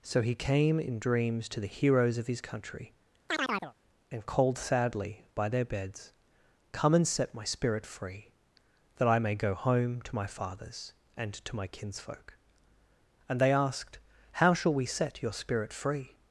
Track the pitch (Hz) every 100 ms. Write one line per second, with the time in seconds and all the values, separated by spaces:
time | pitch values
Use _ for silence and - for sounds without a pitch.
0 | - 131 113 120 - 139 151 160 143 113
1 | 123 120 117 117 110 - 101 - 143 131
2 | 120 117 117 120 - 113 - - 120 _
3 | _ _ _ 311 262 202 151 _ _ _
4 | _ 117 - - 131 127 - 127 120 113
5 | 98 104 - - 104 123 120 101 95 -
6 | - _ _ _ _ _ _ - 151 170
7 | 165 - 123 117 104 - 123 107 - -
8 | 95 98 - _ _ _ _ _ _ -
9 | 120 113 113 104 107 92 127 123 120 120
10 | - 113 98 - 92 92 113 - - _
11 | _ - 110 101 - 113 95 - 104 -
12 | - - - - _ _ _ _ _ _
13 | _ _ - 127 131 139 139 - - -
14 | _ _ _ - 175 175 170 139 123 -
15 | 156 - 117 - - 120 107 - 139 147
16 | 131 _ _